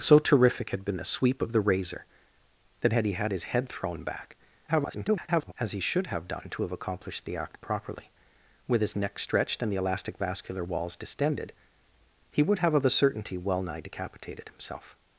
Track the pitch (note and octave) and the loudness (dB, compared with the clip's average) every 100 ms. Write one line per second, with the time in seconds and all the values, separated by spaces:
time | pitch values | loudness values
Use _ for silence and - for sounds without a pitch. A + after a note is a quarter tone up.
0 | - D3+ - C3+ B2 - - G2 G2 F#2 | 10 8 8 6 6 4 -6 -4 -4 -2
1 | E2 - B2 - A2+ A2+ G2+ F#2+ F#2 - | -2 2 2 2 0 2 4 2 0 -8
2 | - _ _ _ _ _ _ _ A#2+ A#2 | -14 _ _ _ _ _ _ _ 2 2
3 | G#2+ F#2 G#2+ F#2+ - B2 C3 - F2+ E2 | 0 -2 -2 -2 0 -2 -2 -6 -6 -4
4 | D#2+ - - - _ _ - D#3 C#3 G#2+ | -6 -8 -14 -20 _ _ -2 -2 -2 -4
5 | G#2 G#3 - E3 - - A2 G2+ - F3+ | -2 -2 0 -2 -2 -6 -4 -2 -2 -2
6 | F#3 F2 F2 D#2+ F2 - F#2+ F2+ - F2+ | -2 -6 -6 -8 -8 -4 -4 -4 -6 -6
7 | - - - F2 D#2+ - - G#2 - - | -8 -10 -6 -6 -8 -12 -4 -4 -4 -12
8 | - _ _ _ _ _ - A#2+ G#2 G#2 | -14 _ _ _ _ _ 0 2 2 0
9 | G2+ - - G#2 - - A2 G2 F#2 F#2 | -2 -4 0 0 0 -2 -2 0 -2 -2
10 | - - F#2 F2+ - F#2+ F2 E2 E2+ - | -4 -4 -4 -4 -6 -6 -4 -4 -4 -8
11 | - - D3 D3 - - _ _ _ _ | -10 -2 0 0 -6 -14 _ _ _ _
12 | _ _ _ - D#3 G3+ E3+ D3+ C3+ - | _ _ _ 0 2 4 4 4 4 4
13 | C#3 A2 G#2 F2+ F#2 F#2 F#2 D#2+ D#2 - | 2 2 -6 -4 0 0 -2 -6 -10 -8
14 | F2+ - - - - - - C#2 - - | -10 -10 -12 -12 -14 -12 -10 -10 -14 -20
15 | _ | _